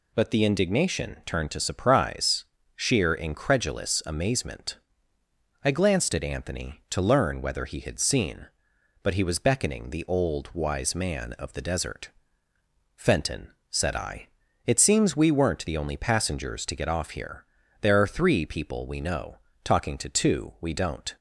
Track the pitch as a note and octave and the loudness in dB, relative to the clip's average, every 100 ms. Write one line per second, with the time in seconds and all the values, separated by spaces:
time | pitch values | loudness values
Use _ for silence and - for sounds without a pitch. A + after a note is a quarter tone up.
0 | _ - G#2+ A2+ G#2+ G2+ F2 A2+ F3+ - | _ -2 2 4 4 4 2 2 0 -2
1 | A#2 - - E2+ D#2 D2+ - - B2 B2+ | -6 -10 -4 -2 -2 -4 -6 0 4 4
2 | - - - - - _ _ - - A#2+ | 2 -2 -2 -2 -6 _ _ -8 2 4
3 | F2 E2+ D#2 D2 - C3+ D#2 A#1 G1+ - | 4 0 -4 -6 0 0 0 -6 -4 -4
4 | - D2+ F#2 B2 - - - - _ _ | -4 -4 -2 -2 -4 -12 -14 -14 _ _
5 | _ _ _ _ _ _ C#3+ C#3 G3+ F#3+ | _ _ _ _ _ _ -2 4 4 4
6 | - D#2+ D2 C2+ - B1+ B1+ D2 _ - | 2 -2 -2 -6 -6 -8 -10 -14 _ 0
7 | F#2+ C#3 F2 C2+ C2+ C2+ B1+ C#2+ C2 - | 4 4 2 -2 -4 -4 -6 -8 -10 -4
8 | - C#3 E2 G#1+ - _ _ _ _ _ | 0 2 0 -6 -18 _ _ _ _ _
9 | G2 F#2 F2 E2+ - C3 D#2+ B1 A#1 E2 | -2 0 0 2 0 0 -2 -6 -8 -8
10 | - F#2 F2 D2 - E2+ D2+ C#2+ C2 E2+ | -2 0 0 -2 -6 -4 -2 -2 -4 -4
11 | F#2 D2 A#1 - C#2 - C#2 F2+ A#1 - | -4 -4 -8 -10 -10 -8 -4 -4 -4 -10
12 | - _ _ _ _ _ _ _ _ _ | -18 _ _ _ _ _ _ _ _ _
13 | - F2+ - A#1 - _ _ - C#2+ G2+ | 2 2 0 -10 -14 _ _ -2 -2 -2
14 | G2 G1+ - _ _ _ - A#2 - G#3+ | -8 -12 -16 _ _ _ 0 4 6 6
15 | G#3 C#3 D#3 C#3+ C3 D#2 - D#2 D2 C#2+ | 4 4 4 4 2 2 -2 -4 -4 -4
16 | - A2+ - C#2+ C2+ A1+ - D2+ D2+ E2 | 0 2 2 -2 -6 -8 -8 -6 -2 -2
17 | D2 - - D#2 _ _ _ _ G#2 G2+ | -4 -8 -10 -14 _ _ _ _ 4 6
18 | G2+ - F3+ A2 D2+ E2+ - B1 B1+ C#2+ | 4 2 2 2 0 -6 -6 -8 -6 -4
19 | D#2 D#2+ G1+ - _ _ - F#2 D#2 C#2 | -4 -4 -6 -16 _ _ 0 0 0 -8
20 | C2+ - D#3 D2 G1+ - E2+ D#2 F2+ C#2 | -4 0 2 0 -4 -8 -6 -2 -2 -4
21 | - - | -10 -12